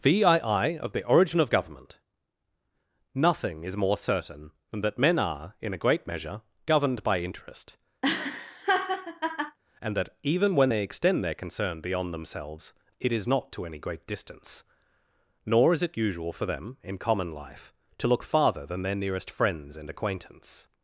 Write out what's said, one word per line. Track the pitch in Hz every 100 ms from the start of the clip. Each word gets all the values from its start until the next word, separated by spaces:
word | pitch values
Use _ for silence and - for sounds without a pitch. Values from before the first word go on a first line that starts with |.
V | 135 196
I | 190 165
I | 113 101 120 170
OF | 107
THE | 101
ORIGIN | 95 139 180 165
OF | 143
GOVERNMENT | 107 80 69 65 - _ _ _ _ _ _ _ _ _ _ _
Nothing | 127 160 160 107 78
is | 87 98
more | 98 101
certain, | - 95 82 73 78 _ _
than | 104
that | 104 -
men | 143 170
are, | 92 73 85 -
in | 104
a | 95
great | 117 165 -
measure, | 85 78 104 _ _
governed | - 156 139 123
by | - 92
interest, | 90 - - - - _ _ _ 277 - 285 - - - - 370 - 381 349 320 320 302 302 _ _ _
and | 110 98
that | 90 _
even | 139 175 202 160
when | 131
they | 110
extend | 101 - 175 175
their | 87
concern | 80 90 - 98 82
beyond | 87 90 90
themselves, | 82 80 - 76 80 - _ _ _
it | 123
is | 117 101
not | 131 -
to | - 85
any | 78
great | 87 82 -
distance; | 104 - 65 - - _ _ _ _ _ _ _ _
nor | - 113 143
is | 170
it | 175 -
usual | 110 85 82
for | - 95
them, | 76 92 135
in | 92 95
common | - 107 87
life, | 76 71 - - _ _ -
to | 123
look | 123
farther | - 156 139 80
than | 71 92
their | 92 98
nearest | 98 92 -
friends | - 113 82 73 73
and | 76
acquaintance. | - 104 92 - - - - - _